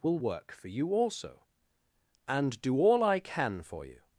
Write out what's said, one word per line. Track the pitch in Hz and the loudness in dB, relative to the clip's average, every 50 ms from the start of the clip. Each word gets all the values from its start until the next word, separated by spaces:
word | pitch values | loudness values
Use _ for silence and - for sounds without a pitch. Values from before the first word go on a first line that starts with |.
will | - 160 175 | 2 0 0
work | 160 123 110 87 78 _ - | 0 0 -2 -4 -4 _ -16
for | - - - | -20 -16 -14
you | 95 98 123 151 175 196 | -8 -4 -2 -2 0 2
also, | 220 240 220 - - - - - - _ _ _ _ _ _ _ _ _ _ _ _ _ _ _ _ _ | 2 2 0 -2 -8 -12 -14 -16 -18 _ _ _ _ _ _ _ _ _ _ _ _ _ _ _ _ _
and | - 131 143 143 135 127 - | -4 -2 0 0 0 -2 -2
do | - 135 127 | -2 0 2
all | 139 170 208 240 240 226 | 6 6 6 6 6 4
I | 208 196 185 | 2 2 0
can | - - - 160 139 113 98 90 | -2 -6 -4 -2 -2 -2 -2 -6
for | 80 - - 80 71 | -10 -12 -12 -12 -12
you. | 67 62 - _ _ _ | -14 -18 -20 _ _ _